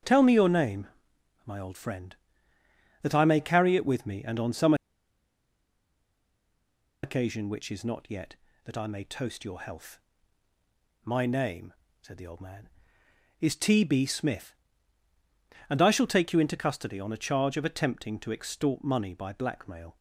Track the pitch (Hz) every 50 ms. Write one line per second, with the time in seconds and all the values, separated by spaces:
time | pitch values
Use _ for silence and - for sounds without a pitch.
0 | - - 240 277 269 247 240 220 196 180 175 175 147 110 98 101 104 - _ _
1 | _ _ _ _ _ _ _ _ _ 123 101 101 95 92 92 - - 120 101 92
2 | 92 92 - _ _ _ _ _ _ _ _ _ _ _ _ _ _ _ _ _
3 | - 147 - 147 156 160 156 151 147 - 170 175 180 180 185 180 - 131 131 -
4 | - 104 98 98 - 113 117 117 117 120 120 - 165 160 151 143 _ _ _ _
5 | _ _ _ _ _ _ _ _ _ _ _ _ _ _ _ _ _ _ _ _
6 | _ _ _ _ _ _ _ _ _ _ _ _ _ _ _ _ _ _ _ _
7 | - - - 131 123 113 - 113 104 101 104 104 - - 107 92 - 117 117 -
8 | - - 110 95 82 - - _ _ _ _ _ _ - - 117 107 107 104 101
9 | 98 _ - - 131 113 - - - 104 90 87 - - 87 85 - - - _
10 | _ _ _ _ _ _ _ _ _ _ _ _ _ _ _ _ _ _ _ _
11 | _ 110 120 127 127 123 123 135 131 110 85 85 90 92 - _ _ _ _ _
12 | _ - 98 - 90 85 82 - 95 92 95 101 110 - _ _ _ _ _ _
13 | _ _ _ _ _ _ _ _ - 151 - - - - 214 214 208 139 139 131
14 | 135 - - - - 151 110 - - - _ _ _ _ _ _ _ _ _ _
15 | _ _ _ _ _ _ _ _ _ _ - - - - 143 131 175 208 220 -
16 | 254 - - 190 170 - - 165 156 151 - - - 151 - - - 107 101 98
17 | 98 107 110 - - - 143 135 135 139 131 156 143 160 - - 160 131 - -
18 | - 110 107 101 - 113 110 - - - - _ - 143 127 - - 143 131 123
19 | 101 92 87 - 95 95 101 - 127 123 - - - - 90 82 85 82 - _